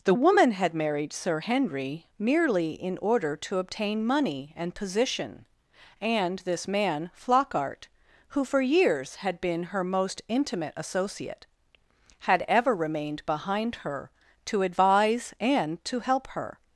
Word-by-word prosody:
The 190 - +6
woman 355 0 +7
had 185 -5 0
married 150 -2 -2
Sir 165 -5 -2
Henry 160 - -2
merely 215 - +2
in 180 +2 -6
order 195 -8 +1
to 185 +4 -4
obtain 210 +3 -2
money 160 - 0
and 170 +2 -6
position; 215 +6 -2 0.6
and 195 -5 0
this 180 0 -4
man 180 -5 0
Flockart, 260 +2 0 0.4
who 280 -1 -1
for 270 +1 +1
years 260 - +3
had 185 -3 -4
been 175 +1 -3
her 190 -2 -1
most 190 +1 -1
intimate 225 - -2
associate, 185 +5 -5 0.7
had - - +3
ever 245 -1 +4
remained 150 -2 -4
behind 195 +9 -2
her, - - -8 0.3
to 210 -4 -1
advise 195 +5 +4
and 190 - +1
to 250 -1 -2
help 260 +2 0
her. - - -8
190 Hz, 135 wpm, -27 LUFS, 165-240 Hz, 0.7 s, woman